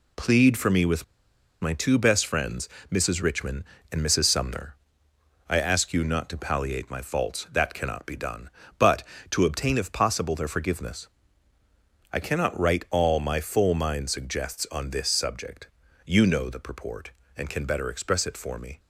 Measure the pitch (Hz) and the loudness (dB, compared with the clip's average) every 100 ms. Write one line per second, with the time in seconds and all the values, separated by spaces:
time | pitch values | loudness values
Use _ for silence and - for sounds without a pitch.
0 | _ - - 120 127 117 107 92 87 82 | _ -6 4 8 6 6 2 4 4 2
1 | - _ _ _ _ _ 82 80 - 131 | -4 _ _ _ _ _ -4 -2 2 4
2 | 113 104 - 80 62 60 - - - 95 | 6 4 2 -2 -2 -6 -10 -14 -4 0
3 | 95 90 85 - 73 67 - - _ 82 | 0 2 0 -2 -6 -8 -10 -20 _ -2
4 | 76 - - - 64 - 73 - _ _ | 2 2 4 2 -2 -6 -12 -18 _ _
5 | _ _ _ _ - 85 78 92 - 85 | _ _ _ _ -2 0 2 0 2 0
6 | 80 82 - 71 - 71 69 65 - 65 | 0 -2 -4 -10 -4 -2 -2 -6 -6 -10
7 | 65 69 55 - - 82 73 - 67 52 | -4 -2 -2 -6 -4 -2 -2 -4 -6 -6
8 | - 65 65 57 62 - - _ 110 69 | -10 -8 -8 -8 -16 -20 -20 _ 4 4
9 | - - - - 85 78 101 131 95 - | -4 -20 -6 2 2 2 0 0 -2 0
10 | 107 - 82 80 78 - 87 82 60 - | 2 2 -2 -2 -2 -2 -2 -4 -6 -10
11 | - _ _ _ _ _ _ _ _ _ | -16 _ _ _ _ _ _ _ _ _
12 | _ - - 151 170 - 87 87 - 87 | _ -6 -2 0 0 2 2 2 2 2
13 | 82 78 73 78 - 110 98 82 78 73 | 4 2 0 -2 0 2 4 2 0 -2
14 | 65 - 65 71 65 - - 76 69 67 | -4 -6 -4 -4 -6 -8 -8 -6 -4 -4
15 | - - 65 60 - - - _ _ _ | -2 -2 -2 -6 -12 -14 -20 _ _ _
16 | - 92 104 76 64 64 - - - 57 | 0 4 6 4 -2 -8 -12 -10 -10 -10
17 | - _ _ - 76 - 71 71 65 62 | -14 _ _ -10 -6 -6 -4 -2 -4 -8
18 | - 95 - - 67 60 62 73 | -2 -2 -2 -6 -10 -8 -12 -14